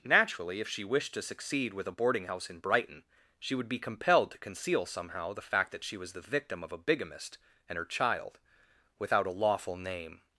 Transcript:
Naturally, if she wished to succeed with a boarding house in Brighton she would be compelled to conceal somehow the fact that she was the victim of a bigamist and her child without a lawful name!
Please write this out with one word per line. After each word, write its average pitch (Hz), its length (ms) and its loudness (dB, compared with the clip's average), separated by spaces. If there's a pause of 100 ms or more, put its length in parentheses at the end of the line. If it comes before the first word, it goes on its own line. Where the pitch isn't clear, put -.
Naturally, 123 560 4
if 107 80 -2
she - 160 -6
wished 117 300 0
to 107 80 -2
succeed 123 520 -4
with 98 140 -4
a 95 40 -4
boarding 110 380 2
house 92 260 -6
in 85 80 -12
Brighton 95 480 2 (340)
she - 160 -2
would 123 140 -4
be 123 100 -2
compelled 123 520 4
to - 60 -16
conceal 107 480 -2
somehow 87 480 -6
the 104 80 -6
fact - 300 2
that 98 120 -8
she - 140 -8
was 90 160 -10
the 92 80 -10
victim 104 420 -4
of 78 80 -10
a 87 60 -6
bigamist 82 600 -2 (320)
and 87 80 -4
her 85 80 -2
child - 540 -2 (580)
without 101 300 4
a 92 40 -2
lawful 98 460 2
name! 87 440 -8 (180)